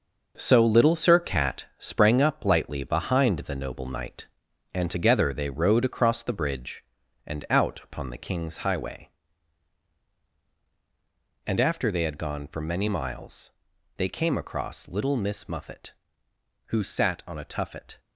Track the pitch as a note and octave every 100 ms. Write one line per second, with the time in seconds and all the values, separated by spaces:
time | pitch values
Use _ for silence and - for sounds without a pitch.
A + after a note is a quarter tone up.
0 | _ _ _ - - B2 A#2 A2 D3 E3+
1 | - E3+ F3 E3+ - - - _ - -
2 | G#2+ B2 D3 - G2 E2 - C#2+ C2 D#2+
3 | - C3 C3 D#2+ C#2 C#2 C2+ B1+ C2 B1
4 | A#1+ - - _ _ _ _ F#2 F2 F2
5 | G#2 A#2+ D2+ C2+ C#2+ C#2 F2 A#2+ B2 -
6 | A#2 A#2 - G2+ D2 C2+ B1+ - _ _
7 | _ _ - D2+ - C3+ D#2 - - -
8 | C2+ A#1+ - F2 E2 - G2 F2+ A#1 -
9 | - _ _ _ _ _ _ _ _ _
10 | _ _ _ _ _ _ _ _ _ _
11 | _ _ _ _ - G2 C#3 - A#2+ F2
12 | D#2+ D2 D#2 D2 C#2+ D#2+ D#2 F2 G#2+ F2+
13 | C2 A#1 - - - _ _ _ _ -
14 | F#2 - E3 A2 - C#2+ A1+ - - F#2
15 | C3+ C3+ G2+ G2+ - E2 - - - _
16 | _ _ _ _ _ _ _ A2+ G2+ -
17 | G#2 F2 - D#2 D2+ - F#2 - - -
18 | _